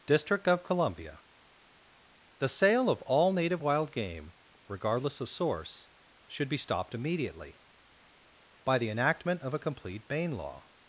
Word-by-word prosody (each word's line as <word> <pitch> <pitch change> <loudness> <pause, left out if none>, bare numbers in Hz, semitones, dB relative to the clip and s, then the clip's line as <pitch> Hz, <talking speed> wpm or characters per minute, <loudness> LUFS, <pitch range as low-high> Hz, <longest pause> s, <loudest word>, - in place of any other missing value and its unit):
District 155 +7 +3
Of 180 0 +5
Columbia: 85 - -2 1.2
The 135 - +1
sale 215 - +5
of - - 0
all 165 +8 +4
native 175 -1 +1
wild 150 +1 +1
game, 85 - -7 0.3
regardless 115 +9 -2
of 125 - -5
source, - - -3 0.4
should 145 -2 -4
be 150 - 0
stopped 125 - -1
immediately, 145 +4 -5 1.0
by 130 0 +4
the 120 -2 -1
enactment 160 +10 +1
of 130 +1 -6
a 155 - -1
complete 110 - -8
Bayne 160 +3 -1
law. 130 - -10
145 Hz, 140 wpm, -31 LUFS, 120-170 Hz, 1.2 s, Of